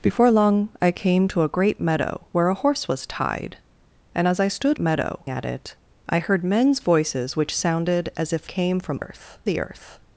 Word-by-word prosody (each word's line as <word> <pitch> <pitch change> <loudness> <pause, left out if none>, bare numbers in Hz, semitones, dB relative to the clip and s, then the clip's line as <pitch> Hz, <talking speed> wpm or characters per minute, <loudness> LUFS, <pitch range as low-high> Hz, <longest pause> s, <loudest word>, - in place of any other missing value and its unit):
"Before 245 0 +5
long 210 -1 +4
I 180 0 +5
came 185 +1 +2
to 175 -3 +1
a 155 - +1
great 195 +5 +1
meadow 160 -3 -2
where 175 0 +3
a 190 - +1
horse 285 +7 0
was - - -3
tied, - - -5 0.6
and 175 +1 +2
as 180 +1 +1
I 195 - +3
stood 275 +10 0
meadow 160 -4 -2
at 130 - -6
it, 60 0 -8 0.3
I 170 - +2
heard 185 +1 0
men's 250 +9 +3
voices 155 - +1
which 155 -1 -1
sounded 170 0 0
as 165 +1 -3
if 160 - -4
came 185 0 -1
from - - -6
earth - - -14
the - - -1
earth. - - -11
180 Hz, 195 wpm, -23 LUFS, 165-200 Hz, 0.6 s, Before